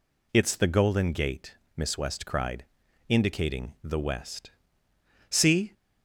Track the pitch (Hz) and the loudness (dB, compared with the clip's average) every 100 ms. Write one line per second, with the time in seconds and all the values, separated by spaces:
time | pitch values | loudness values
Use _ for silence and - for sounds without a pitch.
0 | _ _ _ 113 - - 95 95 104 98 | _ _ _ 2 2 0 2 4 4 4
1 | 90 80 71 64 - _ _ - 73 - | 0 0 -2 -4 -14 _ _ -6 -4 -4
2 | 69 - - 73 62 64 - _ _ _ | -6 -6 -6 -4 -4 -8 -14 _ _ _
3 | - 117 101 - 78 65 64 - - 78 | 0 2 2 0 -2 -2 -8 -12 -6 -4
4 | 73 62 - - - _ _ _ _ _ | -2 -6 -8 -16 -16 _ _ _ _ _
5 | _ _ _ - 160 170 208 _ _ _ | _ _ _ 2 4 4 0 _ _ _